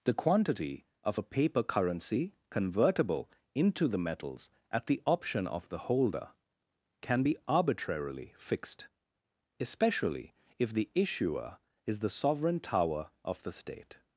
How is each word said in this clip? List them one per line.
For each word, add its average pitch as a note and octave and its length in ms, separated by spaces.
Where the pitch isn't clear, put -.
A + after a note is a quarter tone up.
The B2 120
quantity D#3 680
of G#2 160
a G#2 60
paper C#3 380
currency G#2 720
convertible G2+ 800
into E3 360
the G2+ 80
metals D#2+ 520
at - 160
the C#3 180
option C#3 400
of F2 220
the F2 120
holder A#2+ 500
can B2+ 220
be D3 120
arbitrarily E2 880
fixed, - 500
especially G#2 760
if A#2 120
the A2 220
issuer D#2+ 640
is G#2+ 120
the G#2+ 100
sovereign D3+ 500
tower E2 500
of F2+ 160
the F#2 100
state. - 460